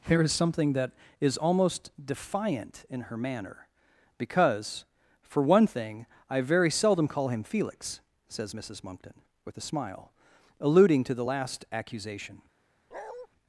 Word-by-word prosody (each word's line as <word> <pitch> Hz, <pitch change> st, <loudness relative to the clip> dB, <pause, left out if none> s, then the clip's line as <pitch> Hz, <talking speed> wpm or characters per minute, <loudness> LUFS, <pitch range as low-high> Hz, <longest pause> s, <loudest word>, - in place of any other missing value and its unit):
There 165 Hz, -1 st, +4 dB
is 155 Hz, -2 st, +3 dB
something 165 Hz, -3 st, +2 dB
that 130 Hz, -2 st, -1 dB, 0.3 s
is 140 Hz, -3 st, +2 dB
almost 180 Hz, +2 st, +1 dB
defiant 200 Hz, +9 st, -5 dB
in 130 Hz, -2 st, -8 dB
her 115 Hz, -1 st, -11 dB
manner. 120 Hz, -3 st, -8 dB, 0.5 s
"Because, 105 Hz, +1 st, +1 dB, 0.4 s
for 145 Hz, -, -1 dB
one 195 Hz, +9 st, +7 dB
thing, 115 Hz, -, -9 dB, 0.2 s
I 135 Hz, 0 st, 0 dB
very 165 Hz, +5 st, +3 dB
seldom 195 Hz, -4 st, +4 dB
call 140 Hz, -1 st, -3 dB
him 120 Hz, -4 st, -4 dB
Felix," -, -, -5 dB, 0.3 s
says 110 Hz, -1 st, -8 dB
Missus 110 Hz, -2 st, -12 dB
Monkton, 95 Hz, -2 st, -16 dB, 0.2 s
with -, -, -15 dB
a -, -, -12 dB
smile, -, -, -7 dB, 0.5 s
alluding 150 Hz, -2 st, +7 dB
to 135 Hz, -, -2 dB
the 120 Hz, -1 st, -4 dB
last 130 Hz, +1 st, -4 dB
accusation. 110 Hz, -2 st, -9 dB
135 Hz, 140 wpm, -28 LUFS, 115-165 Hz, 0.5 s, one